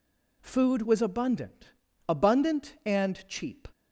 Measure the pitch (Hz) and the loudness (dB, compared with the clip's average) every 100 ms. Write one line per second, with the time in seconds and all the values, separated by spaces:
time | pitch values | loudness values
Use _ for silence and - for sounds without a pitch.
0 | _ _ _ _ - 262 262 254 220 220 | _ _ _ _ -6 0 2 0 2 2
1 | 226 240 254 214 104 _ - _ _ _ | 2 -2 -2 -4 -6 _ -20 _ _ _
2 | - 156 202 254 320 302 - - 220 202 | -4 2 4 4 2 -2 -6 -8 -2 0
3 | 196 185 - - 135 - - _ _ | 0 -4 -10 -10 -10 -12 -20 _ _